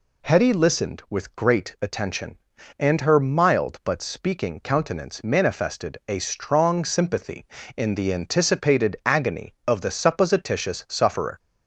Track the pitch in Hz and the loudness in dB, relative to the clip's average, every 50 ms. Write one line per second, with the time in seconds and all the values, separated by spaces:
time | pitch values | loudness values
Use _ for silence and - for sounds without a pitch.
0 | _ _ _ _ - - 156 180 240 254 233 175 160 156 - - 104 80 82 - | _ _ _ _ 0 4 4 6 6 6 4 6 4 4 4 2 -2 -4 -6 -12
1 | - _ 104 95 - - _ - 110 120 123 104 90 - - _ - 95 - - | -10 _ -4 -4 -4 -6 _ 0 2 2 2 2 0 -6 -8 _ -8 -6 -4 -6
2 | 107 95 92 - - 85 85 _ _ _ _ _ - - - - 143 143 156 156 | -6 -4 -4 -6 -10 -10 -12 _ _ _ _ _ -20 -20 -8 0 2 2 2 2
3 | 131 156 156 147 135 131 139 165 175 180 139 95 71 64 - - _ 98 90 - | 2 0 0 0 -2 -2 0 2 2 2 2 2 0 -4 -8 -6 _ -4 -4 -4
4 | - - - - - 185 190 180 - 90 78 - _ - 135 151 160 - 90 78 | -6 -12 -14 -6 -4 -6 -4 -4 -6 -6 -6 -10 _ -2 -2 -2 -2 -2 -8 -8
5 | 69 64 - - - 110 131 180 190 131 - - 92 80 - - - 80 - - | -8 -10 -14 -10 -4 0 0 2 2 0 0 -2 -6 -6 -4 -8 -10 -10 -10 -10
6 | _ - 101 92 - - - - - - 143 151 165 170 175 175 165 - - - | _ -6 -4 -4 -4 -6 -8 -10 -2 0 2 2 4 2 0 0 -2 -2 0 0
7 | 175 175 - 95 - - - - - _ - - - - - - 120 107 101 98 | 0 0 0 -4 -4 -8 -14 -14 -16 _ -20 -18 -18 -12 -6 -2 -2 0 0 0
8 | 98 95 92 90 85 - - 175 170 - 185 - - 147 143 127 113 104 90 - | 0 0 0 -2 -4 0 0 0 2 2 0 2 4 2 4 4 4 0 0 0
9 | _ - 135 156 135 113 82 - - - _ _ _ - 120 104 - 98 - - | _ 2 2 2 0 -2 -4 -6 -10 -14 _ _ _ -2 -2 0 -2 -4 -4 2
10 | - 170 - - - - - - - - 107 90 - 95 87 - - _ - - | 2 2 4 4 2 2 2 0 0 -2 -4 -2 -2 -6 -6 -6 -10 _ 0 2
11 | 123 104 - 98 78 58 - _ _ _ _ _ _ | 2 2 2 0 -4 -4 -6 _ _ _ _ _ _